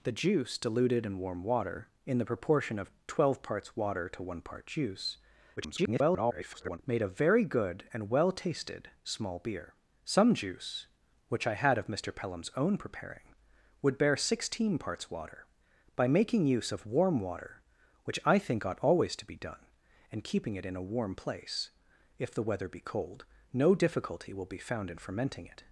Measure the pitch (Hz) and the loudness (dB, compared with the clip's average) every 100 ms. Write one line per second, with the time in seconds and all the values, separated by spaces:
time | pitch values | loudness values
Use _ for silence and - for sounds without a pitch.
0 | - 110 165 190 123 - 120 113 123 120 | -4 -2 2 2 0 -4 0 2 4 2
1 | 110 95 92 90 95 120 92 87 - _ | 0 -4 -4 -4 0 0 0 -6 -12 _
2 | - 123 113 117 - 147 - 104 95 _ | -2 0 0 -2 4 2 2 -4 -6 _
3 | - - 143 127 - 107 - - 104 92 | -4 2 4 2 -2 -4 -4 -4 -2 -2
4 | 87 - 90 85 - - - 160 123 95 | -4 -6 -8 -8 -10 -14 -8 -4 -4 -2
5 | - - _ _ - - - - 180 110 | -6 -6 _ _ -14 -10 -8 -2 0 4
6 | 147 185 117 - - - - 85 - 117 | 2 4 0 -2 -10 -10 -8 -6 -2 0
7 | 101 92 151 226 180 127 98 98 - 113 | 0 2 4 4 4 0 0 -4 -8 -8
8 | 101 127 180 185 180 - - 90 - _ | 0 2 2 0 -6 -6 -8 -12 -14 _
9 | - - 104 87 113 92 - _ _ _ | -10 -6 -6 -6 -6 -8 -10 _ _ _
10 | - - 233 170 98 - - - - _ | 2 6 6 6 0 -8 -10 -12 -14 _
11 | _ _ _ 120 120 104 139 113 98 104 | _ _ _ -2 -2 2 2 2 0 -6
12 | - - 101 87 82 - 160 202 - - | -6 -8 -8 -8 -8 -2 0 0 -4 -12
13 | - - - _ _ _ _ _ 139 127 | -12 -14 -20 _ _ _ _ _ 0 4
14 | 147 139 - 226 - - 220 160 - 87 | 4 4 2 0 -2 -2 0 0 -2 -8
15 | - 85 78 - - _ _ _ _ - | -8 -10 -10 -14 -20 _ _ _ _ 2
16 | 123 160 226 226 143 123 - 101 107 127 | 4 6 4 4 4 4 0 -6 0 2
17 | 185 139 92 85 - - _ _ _ _ | 4 2 0 -6 -10 -18 _ _ _ _
18 | - - 143 190 - 113 95 - 131 170 | -8 0 4 4 4 0 0 2 4 4
19 | 98 - - 87 85 - _ _ _ _ | 4 -2 -12 -10 -10 -12 _ _ _ _
20 | _ 113 - 202 127 95 92 92 92 117 | _ -8 -2 -2 -2 -4 -4 -6 -4 -2
21 | 104 90 - 101 - - - _ _ _ | -2 -4 -6 -8 -8 -8 -8 _ _ _
22 | _ _ 131 - 110 98 95 87 - 110 | _ _ -4 -2 -2 -2 -4 -8 -6 -4
23 | 82 113 - - _ 123 156 196 170 131 | -4 -10 -18 -20 _ 2 4 6 4 2
24 | - 85 - 98 90 92 - 117 92 82 | -4 -10 -8 -8 -8 -10 -6 -4 -4 -8
25 | - 98 131 - 90 - - | -8 -4 -4 -6 -14 -20 -20